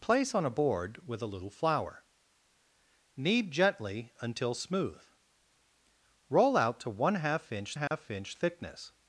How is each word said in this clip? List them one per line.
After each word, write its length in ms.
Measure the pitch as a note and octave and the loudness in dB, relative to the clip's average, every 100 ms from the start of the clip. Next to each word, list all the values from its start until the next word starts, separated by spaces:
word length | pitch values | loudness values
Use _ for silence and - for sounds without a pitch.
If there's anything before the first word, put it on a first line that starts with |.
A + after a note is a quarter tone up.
Place 320 | - B3 C4 | 4 2 4
on 140 | G#3 D3 | 2 0
a 20 | |
board 580 | A#2 D3 F#2 F2+ A2+ F3 | 2 2 2 -2 -8 -10
with 140 | A2+ | -6
a 60 | A2+ | -6
little 240 | G2 F#2+ | -6 -10
flour. 540 | - D#3+ D3 F#2 - _ _ _ _ _ _ _ _ _ _ _ | -2 0 2 -2 -10 _ _ _ _ _ _ _ _ _ _ _
Knead 360 | - C#3+ A#3+ G3+ | -4 2 2 0
gently 600 | C#3+ G3 - G#2 G#2 A#2 - | 2 2 2 -6 -6 -10 -8
until 360 | A#2 A#2 A#2+ | -6 -2 -2
smooth. 480 | B2 - F#3+ B2+ - - _ _ _ _ _ _ _ _ _ _ _ _ | -2 -2 -2 -2 -6 -20 _ _ _ _ _ _ _ _ _ _ _ _
Roll 300 | C#3+ C4 A#3+ | 4 6 6
out 220 | A#2 - | 2 0
to 80 | B2+ | -8
one 260 | G2+ D3+ | 0 0
half 360 | G3+ D3+ D#3+ - | 2 0 -2 -4
inch 240 | G#2 G#2 | -8 -6
half 380 | D3 D3 D#3 - | -6 -4 -4 -6
inch 240 | G2+ G2 | -8 -8
thickness. 580 | - F3 E3+ E2+ - - _ | -2 -2 -2 -14 -14 -18 _